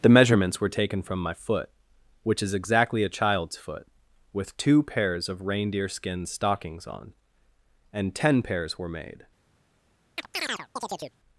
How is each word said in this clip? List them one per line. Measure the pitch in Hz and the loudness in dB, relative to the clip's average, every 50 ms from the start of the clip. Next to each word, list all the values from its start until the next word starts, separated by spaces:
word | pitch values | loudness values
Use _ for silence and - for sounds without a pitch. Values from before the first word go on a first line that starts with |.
The | - 117 | 10 10
measurements | 120 123 127 120 120 101 92 90 - - | 10 10 10 8 6 4 4 0 -2 -2
were | 104 95 | -4 -2
taken | - - 104 101 - 98 87 | -2 -2 -4 -2 -4 -6 -6
from | - 95 92 | -6 -6 -4
my | 87 82 - | -4 -6 -6
foot, | - - - 110 87 - _ _ _ _ _ _ _ _ _ _ _ _ | -8 -4 -4 -2 -2 -4 _ _ _ _ _ _ _ _ _ _ _ _
which | 110 107 - | -2 0 0
is | 107 98 101 | -2 -2 -4
exactly | 95 92 104 113 113 120 - - 113 104 | -4 -2 2 2 2 2 2 0 -2 -2
a | 92 | -2
child's | - - 113 104 101 92 82 82 - | -2 -2 0 0 0 0 -2 -6 -10
foot, | - - - 76 - - _ _ _ _ _ _ _ _ _ - | -14 -12 -12 -12 -12 -14 _ _ _ _ _ _ _ _ _ -6
with | 101 - - - | -6 -6 -6 -10
two | - - 143 147 151 | -2 2 4 4 4
pairs | 147 - - 117 104 92 87 85 - - | 4 2 -2 -2 0 0 -2 -4 -6 -8
of | 95 92 95 | -8 -6 -4
reindeer | 98 98 101 104 104 98 98 98 | -4 -2 -2 -2 -2 -2 -2 -4
skin | 95 - - - 95 90 90 87 | -4 -6 -8 -8 -8 -6 -6 -8
stockings | - - - - 101 101 - - 85 80 85 - | -8 -6 -2 -2 -2 -2 -2 -6 -14 -14 -14 -14
on, | - - 50 - - - _ _ _ _ _ _ _ _ _ _ _ _ _ _ _ - | -14 -14 -14 -16 -20 -20 _ _ _ _ _ _ _ _ _ _ _ _ _ _ _ -6
and | 107 98 95 - | -4 -4 -4 -2
ten | - - 151 143 127 | 0 2 2 2 2
pairs | 113 - 104 87 82 78 - - | 2 -2 -4 -6 -4 -8 -8 -10
were | 90 85 | -8 -8
made. | 82 80 - - - - - _ _ _ _ _ _ _ _ _ _ _ _ _ _ _ _ _ _ - 440 - - 370 330 269 233 - - _ _ - - 208 196 160 160 131 _ _ _ _ _ | -8 -10 -12 -14 -16 -20 -20 _ _ _ _ _ _ _ _ _ _ _ _ _ _ _ _ _ _ -16 -16 -10 -8 -8 -6 -6 -6 -8 -10 _ _ -8 -6 -6 -6 -8 -8 -12 _ _ _ _ _